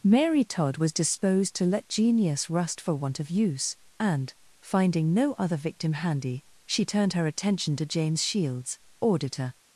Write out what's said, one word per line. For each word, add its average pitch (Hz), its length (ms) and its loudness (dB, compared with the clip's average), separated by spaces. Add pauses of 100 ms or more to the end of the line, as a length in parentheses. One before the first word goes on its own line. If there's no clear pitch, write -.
Mary 285 400 6
Todd 143 340 -2
was 156 140 2
disposed 190 600 0
to - 100 -2
let 185 240 0
genius 214 640 2
rust 170 320 -2
for 165 140 -2
want 139 240 -4
of 151 100 -6
use; 175 480 -2 (220)
and, 151 340 -2 (260)
finding 170 540 2
no 262 200 2
other 175 220 -2
victim 160 380 -4
handy, 143 500 -4 (220)
she - 180 -2
turned 202 300 0
her 170 140 0
attention 175 480 -2
to 156 100 -4
James 156 380 -2
Shields, 131 560 -4 (200)
"Auditor." 143 540 -2 (220)